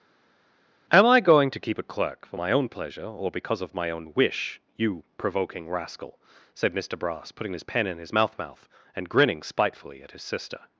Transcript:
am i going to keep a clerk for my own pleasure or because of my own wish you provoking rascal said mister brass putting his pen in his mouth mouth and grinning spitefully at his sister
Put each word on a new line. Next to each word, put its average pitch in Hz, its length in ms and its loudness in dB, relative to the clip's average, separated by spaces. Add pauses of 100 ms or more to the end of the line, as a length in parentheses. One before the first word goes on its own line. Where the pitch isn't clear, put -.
(880)
am 185 140 10
i 247 160 8
going 156 300 6
to 104 100 -10
keep - 180 -4
a - 40 -6
clerk 78 420 -4
for - 140 -10
my 87 160 -2
own 127 180 2
pleasure 80 380 -10
or 95 240 -4
because 92 320 -4
of 87 100 -10
my 87 160 -4
own 82 240 -8
wish - 480 0 (140)
you 101 280 -2 (140)
provoking 92 500 -4
rascal 82 520 -8 (340)
said 92 220 -2
mister 95 200 -4
brass 85 360 -6
putting 101 220 -8
his 85 100 -8
pen 113 240 -2
in 87 120 -6
his 85 160 -12
mouth 110 280 0
mouth 73 280 -12 (280)
and 90 120 -6
grinning 107 360 2
spitefully 73 580 -4
at - 120 -20
his - 100 -18
sister - 380 -8 (180)